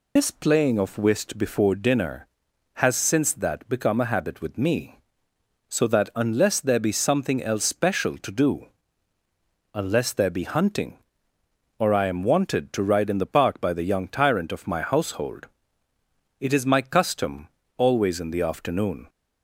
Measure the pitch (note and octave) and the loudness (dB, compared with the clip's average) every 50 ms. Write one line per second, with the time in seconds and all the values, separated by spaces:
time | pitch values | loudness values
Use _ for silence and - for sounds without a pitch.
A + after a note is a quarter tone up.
0 | _ _ _ C#4 C#4+ - - _ - D3+ D3+ D#3 D3+ C3+ A#2 G#2 G2 - - - | _ _ _ 0 0 0 -8 _ 2 2 4 4 4 2 2 0 0 -2 -2 2
1 | G#2 G#2+ G#2+ - - - - G#2 G#2 - - - G#2+ G2 F#2+ G2 G2+ B2 C3 A#2 | 2 2 2 2 -4 -12 -4 -6 -6 -4 2 2 4 4 2 2 0 0 2 2
2 | F2+ D2 B1+ C2 - _ _ _ _ _ _ _ _ _ _ - - B2+ B2 - | 0 -4 -6 -12 -16 _ _ _ _ _ _ _ _ _ _ 2 2 2 2 2
3 | - - E3 D#3+ D3+ - - - F#2+ E2 D2+ - - - C3 B2 - A2+ G#2+ A#2 | 0 0 0 2 0 0 -2 -2 -4 -4 -4 -6 -6 -6 -6 -2 0 0 0 0
4 | B2 A2+ A#2 F#2 D#2+ D#2+ C#2+ - E2 D2+ - - C3 E3+ D#3 F2+ - - - _ | 0 0 -2 -4 -4 -6 -10 -8 -10 -8 -4 -2 -2 0 0 -2 -6 -10 -20 _
5 | _ _ _ _ _ _ _ _ _ _ _ _ _ _ - - B2+ A2 A2+ G#2+ | _ _ _ _ _ _ _ _ _ _ _ _ _ _ -2 0 2 4 4 2
6 | G2+ - _ A2+ A#2 A#2 A2+ B2 F3+ G#3 - - - C3 B2 A#2 A2 A2 G2+ - | 2 0 _ -2 -2 0 2 2 2 2 2 -2 0 0 0 2 2 0 -2 0
7 | - - C#3+ C#3+ C3 - C3+ B2+ - A2 A2+ G#2 - - - _ - F3+ F#3+ - | 0 0 0 0 0 -2 -4 -2 -2 -2 -2 -2 -2 -4 -2 _ 0 0 0 0
8 | - F2+ C#2+ C#2+ - - G2 G#2+ C#3+ C#3 G2 - - - _ _ _ _ _ _ | -4 -4 -6 -6 -12 -8 0 2 2 2 2 -2 -8 -20 _ _ _ _ _ _
9 | _ _ _ _ _ _ _ _ _ _ _ _ _ _ - G#2+ G2 F#2+ G2+ A#2+ | _ _ _ _ _ _ _ _ _ _ _ _ _ _ -8 -6 -4 2 2 2
10 | B2 - - - G2+ F#2 F2 F#2 F2 - - D3 F#3+ G3+ - - E2+ A#1+ - _ | 0 0 0 0 0 2 0 -2 -6 -2 0 0 0 0 0 -2 -6 -6 -10 _
11 | _ _ _ _ _ _ _ _ _ _ _ _ _ _ _ _ A2+ G#2+ G#2 G2+ | _ _ _ _ _ _ _ _ _ _ _ _ _ _ _ _ 2 2 4 4
12 | G2 F#2+ F2+ F2+ F#2 G#2+ D3 F#3 G3 - - F2+ D2 - - - G2 G2 G#2 G#2 | 2 0 -2 -2 0 2 2 2 0 0 -2 -4 -4 -4 -4 -4 0 2 2 2
13 | G#2 G2+ G2+ G2 F#2 - - D3 C3+ A2 - - - F2+ F2 E2+ E2+ F#2 G2+ F#2+ | 2 0 0 -2 -2 2 2 2 2 2 0 -2 -2 -2 -2 -2 -2 -2 -2 -2
14 | F#2 F2+ - - C#3 C#3+ B2 F#2+ E2 D#2 G2 - - - F2 D#2+ D2+ - C3 D3+ | -4 -6 -2 0 2 2 2 0 -2 -6 -8 -8 -6 -4 -4 -4 -2 0 -2 -2
15 | E3 - - - D2 C2 A1 - - - _ _ _ _ _ _ _ _ _ _ | -2 -4 -8 -8 -8 -8 -8 -12 -18 -20 _ _ _ _ _ _ _ _ _ _
16 | _ _ _ _ _ _ _ _ C#3 C3 C#3+ C#3 B2 C3+ C3+ C3+ C3 C3 - F3 | _ _ _ _ _ _ _ _ -2 0 0 0 2 2 2 2 2 _ 0 0
17 | F3 - - - - D#2 C#2 C#2 D#2 _ _ _ _ _ _ - B2+ B2+ B2+ A#2 | 0 0 -4 -4 -4 -6 -6 -12 -16 _ _ _ _ _ _ 2 2 4 4 4
18 | G#2 F#2 E2+ E2+ E2+ E2 E2 F2 E2+ D#2+ D#2+ - - F2+ F2 F#2 G#2+ G2+ E2 B1 | 2 0 0 -2 -6 -4 -2 -2 -2 -2 -4 -6 -8 -4 -2 -2 -2 -2 -4 -8
19 | B1+ - _ _ _ _ _ _ | -14 -20 _ _ _ _ _ _